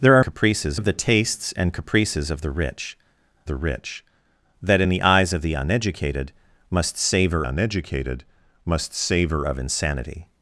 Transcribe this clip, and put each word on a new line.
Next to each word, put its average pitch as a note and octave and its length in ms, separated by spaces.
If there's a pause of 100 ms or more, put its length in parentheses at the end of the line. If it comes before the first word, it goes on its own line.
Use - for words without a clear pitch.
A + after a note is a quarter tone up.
There C3 140
are C3 100
caprices G#2+ 600
of G2+ 100
the G2+ 100
tastes - 580
and F2+ 180
caprices D#2+ 600
of D2+ 100
the D#2 100
rich C#2 460 (480)
the D2 100
rich, C2+ 480 (580)
that F#2+ 200
in F#2+ 100
the F#2 140
eyes F#2 280
of E2+ 120
the D#2+ 100
uneducated D2 800 (400)
must F2 260
savor E2+ 480
uneducated C#2 840 (420)
must - 280
savor D#2 520
of C#2 140
insanity. C2+ 720 (140)